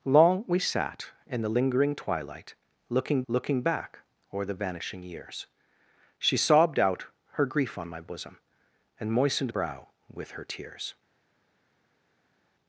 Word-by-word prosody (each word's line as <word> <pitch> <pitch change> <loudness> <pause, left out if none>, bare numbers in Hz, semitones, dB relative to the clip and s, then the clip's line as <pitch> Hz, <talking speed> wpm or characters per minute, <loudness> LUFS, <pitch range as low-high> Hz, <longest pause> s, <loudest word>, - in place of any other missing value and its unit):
Long 165 - +7
we 175 -1 +3
sat 180 - -2 0.2
in 120 -2 -2
the 110 - -1
lingering 130 +4 +3
twilight, 80 - -6 0.3
Looking 130 +2 +1
Looking 125 +2 0
back - - -2 0.3
o'er 100 0 -3
the 100 - -3
vanishing 90 -1 -5
years; 90 -1 -10 0.7
She - - +3
sobbed 155 +1 +6
out 95 -2 +2 0.2
her 145 - +2
grief 135 -5 -1
on 85 0 -6
my 80 0 -9
bosom, 80 - -10 0.6
And 110 - -4
moistened 130 0 +2
brow 115 - -4 0.2
with - - -10
her - - -9
tears. - - -8
125 Hz, 130 wpm, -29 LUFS, 95-145 Hz, 0.7 s, Long